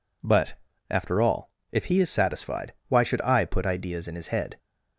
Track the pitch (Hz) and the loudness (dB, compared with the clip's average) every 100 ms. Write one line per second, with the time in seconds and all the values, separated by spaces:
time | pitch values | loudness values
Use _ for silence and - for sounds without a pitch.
0 | _ _ 107 104 76 - _ _ _ 95 | _ _ 2 2 2 -10 _ _ _ -4
1 | - 92 113 - - _ _ 113 - 180 | 0 2 2 0 -6 _ _ -4 0 0
2 | 180 - 92 - - 53 50 _ _ 123 | 2 2 0 -2 -6 -6 -8 _ _ 2
3 | 120 120 - 127 87 - 95 92 90 85 | 2 -2 2 2 2 0 0 -2 -4 -6
4 | 85 85 - 113 57 - _ _ _ | -6 -8 -4 -4 -4 -10 _ _ _